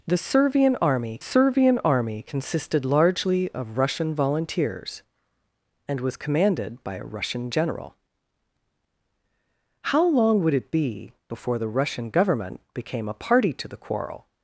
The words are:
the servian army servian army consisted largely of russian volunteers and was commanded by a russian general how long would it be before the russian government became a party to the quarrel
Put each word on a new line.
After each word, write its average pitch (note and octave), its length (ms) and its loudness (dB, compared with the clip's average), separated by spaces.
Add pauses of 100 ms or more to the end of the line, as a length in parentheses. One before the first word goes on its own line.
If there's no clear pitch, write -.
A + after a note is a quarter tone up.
the F3+ 100 2
servian C4+ 640 4
army B2 380 0
servian C4 680 4
army A#2 400 2
consisted C#3+ 600 -2
largely F3+ 680 2
of A2 260 -6
russian D3+ 380 0
volunteers C#3+ 880 -2 (840)
and C3+ 140 -2
was B2+ 160 -2
commanded D3 680 0
by G2 120 -6
a G2+ 80 -8
russian A2+ 480 -6
general A2 440 -2 (1900)
how D#4 200 2
long A3+ 400 4
would D#3+ 120 2
it B2+ 160 -2
be A2 400 -2 (180)
before A#2+ 300 -4
the A2 80 -2
russian A#2+ 420 -2
government C3 500 0 (140)
became A#2 340 -6
a G#2 60 -6
party A3 400 2
to - 140 -12
the - 100 -12
quarrel - 480 -6 (180)